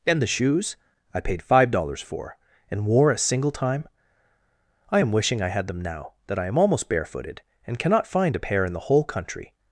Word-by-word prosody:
And 165 -3 +3
the 120 - +1
shoes 140 - +1 0.4
I - - -2
paid 90 -4 -5
five 130 +4 +6
dollars 70 -11 -2
for, - - -11 0.3
and 105 +1 -4
wore 135 +7 +6
a 125 - -2
single 130 +4 +2
time? 135 +2 -3 1.0
I - - +4
am - - +3
wishing 110 +1 +1
I 90 - -1
had 100 0 -3
them 90 -2 -7
now 80 -6 -9 0.2
that 100 - -4
I 90 - -2
am 95 - -2
almost - - +3
barefooted, - - -5 0.2
and 120 0 -6
cannot 215 - +2
find 185 -6 +1
a - - -3
pair 100 -2 -1
in 90 -1 -5
the 85 - -9
whole 140 +2 +5
country... 150 - -9
120 Hz, 210 wpm, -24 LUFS, 95-140 Hz, 1.0 s, five